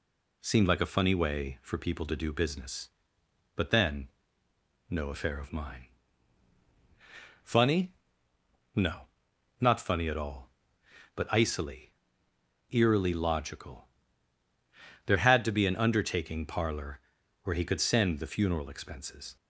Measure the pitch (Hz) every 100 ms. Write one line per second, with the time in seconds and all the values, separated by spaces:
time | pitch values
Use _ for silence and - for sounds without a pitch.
0 | _ _ _ _ - 113 92 85 82 -
1 | 95 92 78 73 69 65 - 82 92 82
2 | 78 76 80 73 80 69 65 - - _
3 | _ _ _ _ _ - - 117 87 73
4 | 67 _ _ _ _ _ _ _ _ 87
5 | 71 71 80 71 71 76 71 65 - _
6 | _ _ _ _ _ _ _ _ _ _
7 | - - - - - 117 123 170 185 _
8 | _ _ _ _ _ _ _ 110 87 -
9 | - _ _ _ _ _ 123 113 - 87
10 | 82 76 73 67 - _ _ _ _ -
11 | - - - 110 110 - 73 67 - _
12 | _ _ _ _ _ _ _ 123 117 107
13 | 90 82 82 80 76 71 - 64 _ _
14 | _ _ _ _ _ _ _ - - -
15 | - 98 120 127 110 104 95 92 117 110
16 | 98 90 - 80 76 - 82 73 71 71
17 | _ _ _ _ - 85 82 92 - 120
18 | 98 76 78 - 98 85 69 - - 69
19 | - 78 - -